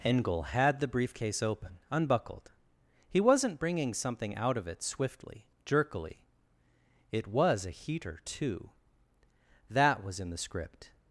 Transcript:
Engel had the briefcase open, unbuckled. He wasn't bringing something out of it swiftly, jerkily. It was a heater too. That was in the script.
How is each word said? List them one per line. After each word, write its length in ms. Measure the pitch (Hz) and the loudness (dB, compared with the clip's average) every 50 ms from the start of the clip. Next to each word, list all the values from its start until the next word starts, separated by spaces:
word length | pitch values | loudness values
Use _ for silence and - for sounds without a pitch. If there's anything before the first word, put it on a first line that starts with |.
| - | 4
Engel 400 | 113 123 127 113 104 87 82 78 | 4 4 4 4 2 0 0 -2
had 360 | - - 120 131 143 139 135 | -2 2 4 4 4 4 2
the 80 | 143 | -4
briefcase 560 | 131 123 123 123 120 - - 117 107 104 - 117 | -2 0 0 0 0 -2 -4 -4 -4 -2 0 0
open, 360 | 110 107 - - - - - - _ | -2 -2 -4 -8 -16 -16 -18 -10 _
unbuckled. 600 | 135 160 165 139 131 110 - - - - _ - _ _ _ _ _ _ _ _ _ _ _ _ | 0 0 4 4 4 2 2 -6 -14 -14 _ -20 _ _ _ _ _ _ _ _ _ _ _ _
He 100 | - 180 | 2 4
wasn't 400 | 202 240 269 269 269 240 165 - | 6 6 6 6 4 -2 -2 -2
bringing 340 | 160 165 175 170 143 123 110 | -2 -2 0 0 0 -2 -2
something 420 | - - 131 120 - 117 104 101 | -2 -4 -4 -4 -4 -6 -6 -4
out 220 | 101 110 127 127 | -2 0 0 0
of 100 | 117 87 | 0 -4
it 140 | 85 82 - - | -6 -8 -8 -8
swiftly, 640 | - - - 135 127 - _ - - - 107 _ _ _ _ _ | -8 -4 -2 -4 -4 -4 _ -16 -16 -16 -16 _ _ _ _ _
jerkily. 540 | - 143 147 147 - - 92 80 80 - _ _ _ _ _ _ _ _ _ _ _ _ _ _ _ _ _ _ _ | 2 2 2 2 0 -4 -8 -8 -8 -12 _ _ _ _ _ _ _ _ _ _ _ _ _ _ _ _ _ _ _
It 160 | - 110 107 | -4 -4 -4
was 380 | 98 101 135 165 180 131 101 92 | -2 0 2 4 4 2 2 -2
a 60 | 92 | -8
heater 500 | - - - - 156 165 - 92 80 - _ | -10 -10 -6 -6 -6 -6 -6 -10 -12 -10 _
too. 460 | - - - 156 131 92 - - - _ _ _ _ _ _ _ _ _ _ _ _ _ _ _ _ - _ _ _ | -12 -6 -4 -4 -4 -4 -4 -10 -16 _ _ _ _ _ _ _ _ _ _ _ _ _ _ _ _ -20 _ _ _
That 320 | 107 131 143 147 135 - 98 | 2 4 4 4 4 0 -4
was 160 | 98 92 95 | -8 -6 -6
in 100 | 95 87 | -6 -6
the 60 | 85 | -6
script. 540 | 82 - - - 92 78 - - _ - - _ _ _ _ | -8 -8 -6 -6 -6 -8 -8 -12 _ -20 -20 _ _ _ _